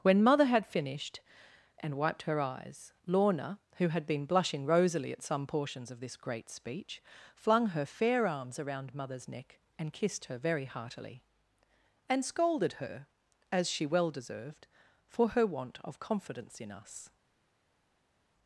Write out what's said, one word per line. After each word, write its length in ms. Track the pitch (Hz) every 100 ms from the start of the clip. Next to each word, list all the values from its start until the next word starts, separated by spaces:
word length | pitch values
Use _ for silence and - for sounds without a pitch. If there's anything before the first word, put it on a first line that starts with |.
When 220 | 190 196
mother 220 | 220 285
had 200 | 277 240
finished, 540 | 190 180 139 143 - - _ - - - _ _
and 180 | 156 139
wiped 260 | 156 -
her 160 | - 151
eyes, 520 | 135 131 - 139 - _
Lorna, 540 | - 185 202 165 139 208 _ -
who 120 | 175
had 160 | 165 151
been 200 | 147 143
blushing 400 | 180 170 147 139
rosily 460 | 170 180 165 127
at 120 | 131
some 240 | - 147 139
portions 420 | 151 139 131 120
of 120 | 120
this 160 | 123 -
great 320 | - 117 -
speech, 520 | - 117 156 - - - - -
flung 340 | _ - 226 233
her 180 | 160
fair 420 | 139 - 226 247 208
arms 320 | 143 127 123
around 340 | 139 135 135
mother's 360 | 143 135 127 -
neck, 300 | 123 - - _ -
and 140 | 156
kissed 320 | - 202 -
her 120 | - 123
very 280 | 165 160
heartily, 580 | 135 123 117 - 110 127 _ _ _ _ _ _ _ _ -
and 160 | 269
scolded 480 | 262 - 339 311 165
her 340 | - 110 127 143 _ _ _ _
(as 180 | 185 175
she 140 | -
well 260 | 147 175 170
deserved) 560 | 139 120 107 123 - - _ _ _ _
for 220 | - 226
her 180 | 240 220
want 320 | 143 127 -
of 160 | - -
confidence 580 | - 208 - 117 107 -
in 140 | 107
us. 380 | 98 - - - _ _ _ _ _ _ _ _ _ _ _ _ _